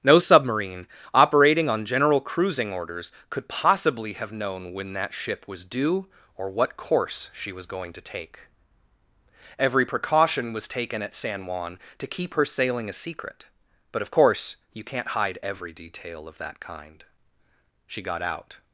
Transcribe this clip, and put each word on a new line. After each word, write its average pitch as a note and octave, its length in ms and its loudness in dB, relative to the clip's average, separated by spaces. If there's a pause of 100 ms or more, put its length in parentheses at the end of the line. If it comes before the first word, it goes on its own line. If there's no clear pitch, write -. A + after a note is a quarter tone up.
No C#3+ 140 10
submarine, G#2+ 680 4 (260)
operating D3 560 6
on A2 160 0
general C3+ 360 4
cruising C3+ 520 -2
orders, E2+ 380 -8 (180)
could - 180 -6
possibly C3+ 640 2
have G#2 180 -8
known F#2+ 420 -6
when F#2+ 200 -6
that G2 200 -4
ship - 340 -6
was F#2 180 -10
due D3+ 420 -2 (280)
or F#2+ 140 -6
what G#2+ 280 -2
course - 560 -2
she - 180 -10
was F2+ 160 -12
going F2+ 260 -8
to F2 80 -16
take. - 460 -12 (1120)
Every C3 260 2
precaution B2+ 680 0
was A2 140 -6
taken A#2+ 340 -6
at G#2 120 -6
San G2 320 -6
Juan F2+ 340 -6 (180)
to C#3 100 -8
keep - 280 -6
her D3 100 4
sailing A#2+ 420 0
a G2 60 -6
secret, - 520 -10 (460)
but G#2+ 100 -4
of - 100 -8
course B2+ 440 4 (160)
you G#2+ 120 -14
can't - 240 -8
hide G2 340 -2
every F2+ 320 -8
detail E2 560 -14
of - 80 -20
that - 220 -10
kind. D#2 440 -16 (840)
She - 160 -10
got F2 200 -4
out. - 380 -6 (140)